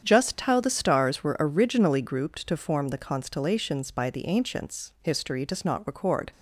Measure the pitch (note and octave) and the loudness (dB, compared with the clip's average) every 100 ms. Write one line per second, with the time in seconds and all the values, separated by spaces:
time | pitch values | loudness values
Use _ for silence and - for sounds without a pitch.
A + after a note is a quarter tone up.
0 | - G#3+ - - - B3 B3+ - - C#3 | 6 6 6 -4 2 2 2 0 4 4
1 | C3 C3 D3 - D3+ D3+ A#3+ B3 F#3 C3+ | 4 0 -2 0 0 2 2 4 4 4
2 | A#2+ C3 D3 - - E3 - D3 C#3 C#3 | -2 -4 -6 -8 -6 -4 -2 -2 -2 -6
3 | - C3+ - D3+ C#3+ A3 - C#3 - - | -4 -6 -4 -4 0 0 -2 -4 -4 -4
4 | B2+ B2+ - G#3 B3+ - - - - _ | -4 -4 -2 0 0 -4 -6 -12 -14 _
5 | - C#3+ - C3 C#3 F#3 F3+ B2 - - | -4 -4 -4 -6 -4 -4 -2 -2 -6 -4
6 | F#3 D#3 - - | -2 0 -2 -12